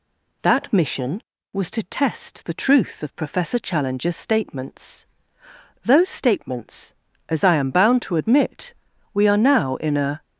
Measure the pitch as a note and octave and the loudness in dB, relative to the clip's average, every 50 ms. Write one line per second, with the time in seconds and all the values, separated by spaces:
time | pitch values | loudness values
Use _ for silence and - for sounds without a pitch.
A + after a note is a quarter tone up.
0 | _ _ _ _ _ _ _ _ - E3+ A#3 C4+ - - - F#3 D3+ - - - | _ _ _ _ _ _ _ _ 2 2 2 2 0 0 2 2 2 0 -2 -4
1 | B2+ B2+ D#3 A3 _ _ _ _ _ _ - F#3+ F3+ - - A3+ G#3 _ - - | -4 -4 -4 -6 _ _ _ _ _ _ -4 -4 -4 -2 -4 -6 -6 _ -2 0
2 | C#4+ A3 - - - - _ - _ - F3 - - - C#4 C4+ - - - - | 0 -2 -2 -6 -14 -14 _ -12 _ -8 -6 -4 2 4 4 4 4 0 -6 -10
3 | D#3 D3 _ - D#3 - - F3+ E3+ - - A#3 - - F#3 D#3 C#3 C3 C3 B2+ | -10 -10 _ -8 -8 -4 -2 -4 -2 -2 -4 -4 -4 -2 -2 0 0 -2 -2 -2
4 | - E3+ F3 - - - A3+ A3 F3+ - - C3+ C3 C3+ _ - - - - - | -4 -4 -4 -4 -2 -2 -2 -2 -2 -4 -8 -8 -8 -8 _ -12 -12 -12 -12 -12
5 | - _ _ _ _ _ _ _ _ - - - - _ _ _ _ G3 C4 D#4+ | -16 _ _ _ _ _ _ _ _ -20 -20 -20 -20 _ _ _ _ 4 4 4
6 | F4+ - - - - B3+ G#3 - _ - B2+ B2 - - - - - - _ _ | 4 2 -2 0 2 2 0 0 _ -8 -8 -8 -6 -8 -10 -10 -10 -12 _ _
7 | _ _ _ _ _ - D#3+ D3+ - F#3 E3+ D3+ C3+ C3+ - F3+ G3 A3+ B3 B3 | _ _ _ _ _ -4 -2 2 4 4 4 4 0 0 2 2 4 4 4 2
8 | - - F3+ D#3+ D3 A3 A#3+ D4 B3+ - _ - - - - _ _ _ _ _ | 0 0 -2 -2 2 2 4 4 2 0 _ -10 -12 -12 -12 _ _ _ _ _
9 | _ _ _ G3+ G#3 G3+ G3+ G#3 A3+ C4+ C#4+ A3 D3 C3 C3 B2+ - D#3 D3 C#3+ | _ _ _ 0 2 2 2 4 4 4 4 2 2 -2 -4 -2 -2 -2 0 0
10 | C#3+ C#3 D3 - _ _ _ | 0 -2 -4 -6 _ _ _